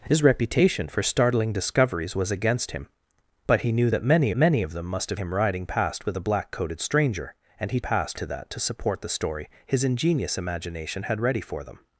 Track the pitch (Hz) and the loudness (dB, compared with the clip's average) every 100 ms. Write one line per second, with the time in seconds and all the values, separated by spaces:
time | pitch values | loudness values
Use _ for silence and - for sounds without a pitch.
0 | - 156 147 127 113 - 185 - 78 - | 2 6 6 6 2 4 4 2 -4 -2
1 | 98 - 123 120 110 98 - - 127 85 | 0 2 2 2 0 -2 -2 2 2 2
2 | 82 95 95 98 110 123 - 69 71 _ | -4 -2 -2 0 0 0 -4 -8 -12 _
3 | _ _ _ _ - 117 120 117 120 107 | _ _ _ _ 2 2 4 4 4 2
4 | 120 165 127 98 170 139 82 82 87 92 | 4 4 4 4 4 4 0 -4 -4 -4
5 | - 95 90 95 107 90 90 - 90 - | -4 -4 -2 0 0 0 -4 -2 -2 -2
6 | - 92 101 101 - - 82 80 - 147 | -4 -4 0 -2 -2 -6 -4 -4 0 2
7 | 147 90 69 _ _ _ 101 120 - 107 | 2 -2 -8 _ _ _ -4 -4 0 -2
8 | 80 - 78 67 - - - 117 110 95 | -2 -6 -8 -8 -8 -6 -6 -2 -4 -4
9 | 85 - 82 78 76 - - 131 131 123 | -6 -4 -4 -4 -10 -18 -4 0 0 2
10 | 160 160 85 - 90 85 87 82 80 95 | 2 0 -2 -4 -4 -6 -8 -8 -8 -8
11 | 104 107 120 123 - 76 67 - _ | -4 -2 0 -2 -4 -10 -10 -16 _